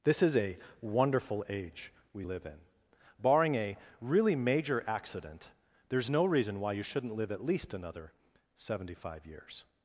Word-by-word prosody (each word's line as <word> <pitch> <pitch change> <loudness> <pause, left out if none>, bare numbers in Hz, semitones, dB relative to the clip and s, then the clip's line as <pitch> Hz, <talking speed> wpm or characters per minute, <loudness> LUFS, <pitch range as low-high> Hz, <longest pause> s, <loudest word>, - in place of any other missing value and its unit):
This 155 +3 +4
is 165 -6 +6
a 95 -3 +1 0.2
wonderful 115 -2 +1
age 95 -4 -8 0.2
we 100 - -9
live 90 -2 -7
in. 75 -1 -14 0.6
Barring 150 +3 +5
a 105 -3 -2 0.2
really 190 - +4
major 130 0 +1
accident, 80 -7 -7 0.4
there's 130 0 0
no 155 +6 +4
reason 120 - +1
why 105 0 -1
you 100 0 -4
shouldn't 120 0 -4
live 110 -1 -3
at 105 - -6
least 175 - -1
another 85 -4 -11 0.4
seventy 95 -5 -6
five 80 -3 -12
years. 80 -1 -15
110 Hz, 160 wpm, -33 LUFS, 95-140 Hz, 0.6 s, is